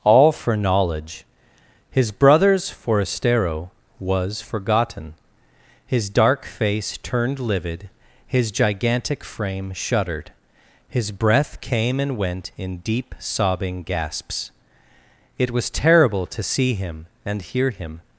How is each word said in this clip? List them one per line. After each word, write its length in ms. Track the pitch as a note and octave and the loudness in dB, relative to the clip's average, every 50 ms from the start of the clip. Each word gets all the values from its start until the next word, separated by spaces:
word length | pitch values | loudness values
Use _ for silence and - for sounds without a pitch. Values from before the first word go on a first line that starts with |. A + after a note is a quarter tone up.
| _ | _
all 280 | G#2+ A2 B2+ C#3+ D#3 | 8 8 8 8 6
for 260 | D3+ - - B2 A2 | 4 2 -2 0 0
Knowledge!" 680 | G#2 G2+ F#2+ F#2 G2 F#2+ F2 D#2+ D#2 D#2 D#2+ - - - _ _ _ _ _ _ _ _ _ _ _ _ _ | 2 2 2 4 4 2 2 -2 -4 -6 -10 -16 -18 -18 _ _ _ _ _ _ _ _ _ _ _ _ _
His 200 | - C3+ B2 G#2+ | 0 0 0 0
brother's 640 | G2+ _ C#3 C#3 D3 D#3+ F#3+ G3+ G3 F#3 - - - | 0 _ 6 6 8 8 6 4 2 2 -2 -8 -14
forastero 960 | - - B2+ A2 G#2 G2 - - - - A#2+ A#2+ A#2 G2 E2+ D#2+ D#2 E2+ E2+ _ _ _ _ _ - | -8 -2 0 0 0 0 -2 -4 -2 0 2 2 2 2 0 -2 -4 -6 -10 _ _ _ _ _ -8
was 420 | F#2+ F#2 F#2+ F#2 F2+ G2 G#2 - | -2 0 0 0 0 -2 -6 -10
forgotten. 720 | - - - G#2 G2 G#2+ G#2+ A2+ A#2 - - - E2+ D#2 D#2 _ _ _ _ _ _ _ _ _ _ _ _ _ _ | -10 -8 -8 -6 -2 2 2 2 2 0 -4 -12 -12 -14 -16 _ _ _ _ _ _ _ _ _ _ _ _ _ _
His 240 | - C3+ A#2+ G#2 G2+ | -2 -2 -2 -2 0
dark 360 | - B2 A2 A#2+ C#3 - - | 2 4 4 4 4 0 -4
face 520 | - - - A2 G#2 G#2 G#2+ G2+ - - - - | -18 -6 -2 -2 0 0 -2 -6 -8 -10 -10 -8
turned 360 | - - A#2+ A#2+ B2+ C#3 C3+ | -4 -2 -2 -2 -2 -4 -4
livid; 500 | B2 A2+ G2+ F2+ E2 E2+ E2 E2+ G2+ - _ _ _ _ _ _ _ | -2 -2 -2 -2 -2 -4 -8 -8 -10 -18 _ _ _ _ _ _ _
his 240 | - - B2+ A#2+ G#2+ | -2 0 0 0 0
gigantic 760 | G2+ - A#2+ G#2+ G#2 F#2+ A#2+ A#2 A#2+ B2 - - D3 - - | 0 0 0 0 0 0 0 0 0 -2 -2 -4 -8 -6 -8
frame 480 | - - - G#2+ G2 F#2+ F#2+ F#2+ F#2+ F#2 | -16 -8 -6 -4 -4 -4 -6 -6 -8 -8
shuddered; 580 | - - - B2 G#2+ G2 F2+ E2 D2+ C#2+ - - _ _ _ _ _ _ _ _ _ _ | -8 -4 0 0 0 0 0 -4 -6 -8 -14 -20 _ _ _ _ _ _ _ _ _ _
his 240 | _ - B2+ A2 G2+ | _ -4 -4 -4 -4
breath 480 | G2+ - A2+ G#2+ G#2+ C3 D3 - - - | -4 0 2 4 4 4 2 0 -6 -14
came 400 | - - B2 A2+ A2 B2 B2+ C3+ | -6 -2 0 0 0 0 0 0
and 160 | C#3 C#3+ C3 | -2 -2 -2
went 360 | G#2+ G2+ F2+ F2+ F#2 - - _ | -2 -2 -2 -2 -4 -8 -12 _
in 220 | - F#2+ F#2 F#2 | -8 -6 -6 -6
deep 360 | F2 - A2 A2 B2 B2+ _ - - | -6 -4 -2 -2 -2 -2 _ -14 -12
sobbing 640 | - - - - G#2+ F#2+ F#2 F2 G2 F#2 F2+ F2+ E2+ | -10 -8 -2 0 0 0 0 0 -2 -4 -4 -6 -6
gasps 680 | - F2+ E2+ D#2+ D2+ - - - - - - - - _ _ _ _ _ _ _ _ _ _ _ _ _ _ _ _ _ | -4 -4 -2 -2 -4 -6 -10 -10 -10 -10 -10 -10 -12 _ _ _ _ _ _ _ _ _ _ _ _ _ _ _ _ _
it 140 | - B2+ B2 | -4 -4 0
was 180 | A#2 B2 - - | 0 -4 -4 -2
terrible 560 | - - - D#3+ E3+ E3+ D3 A2+ G2+ F#2+ F2+ | -6 0 4 6 6 6 6 4 2 -2 -4
to 180 | - - - G2+ | -4 -6 -8 -6
see 300 | - - - C3 B2+ A#2 | -4 -2 0 0 0 0
him 320 | F#2 F#2+ E2+ D#2+ D#2+ D#2+ - _ _ _ | -2 -4 -6 -6 -10 -14 -18 _ _ _
and 180 | G2+ G#2 G#2 | -6 -6 -6
hear 280 | F2+ - - B2+ C3 C3+ | -6 -4 -2 0 0 0
him. 320 | G#2+ - F2+ D#2+ D#2+ E2 _ _ _ | -2 -6 -10 -10 -10 -14 _ _ _